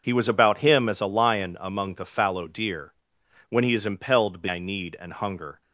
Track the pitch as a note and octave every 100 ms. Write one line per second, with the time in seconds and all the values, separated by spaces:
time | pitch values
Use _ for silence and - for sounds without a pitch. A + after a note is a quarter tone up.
0 | - B2 A2+ A2 A2 G2+ D3 C#3+ A#2 G2+
1 | G2+ G#2 A#2 G#2+ F#2 E2+ F#2+ G2+ G2 F2+
2 | F#2 - G2+ F#2 D#2+ G#2+ A2 E2 C#2+ _
3 | _ _ _ _ _ A#2 B2 A2+ G#2 F#2+
4 | - B2+ G#2 F2+ F2+ F2 F2+ G2 F2 -
5 | F2 - G2+ F2+ D2+ - _